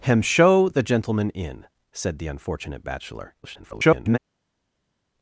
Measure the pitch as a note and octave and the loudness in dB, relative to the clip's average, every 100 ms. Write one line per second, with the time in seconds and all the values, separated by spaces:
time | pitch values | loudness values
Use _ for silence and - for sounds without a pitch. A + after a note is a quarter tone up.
0 | - A#2 G#2+ - F3 F#3+ F#3+ C#3 A#2 A#2+ | 4 2 4 4 6 6 2 0 0 -2
1 | A2 G#2+ G#2 - D#2+ C2 - _ _ - | 0 -2 -4 -6 -10 -12 -20 _ _ -8
2 | F#2 D#2 D#2+ C#2+ - D#2+ - C2 C2 C2+ | -8 -6 -8 -8 -8 -8 -8 -12 -10 -12
3 | - A#1 G1+ _ - - - - D#3 C#3+ | -12 -16 -16 _ -20 -20 -18 0 2 2
4 | A2 C3 _ _ _ _ _ _ _ _ | 2 0 _ _ _ _ _ _ _ _
5 | _ _ | _ _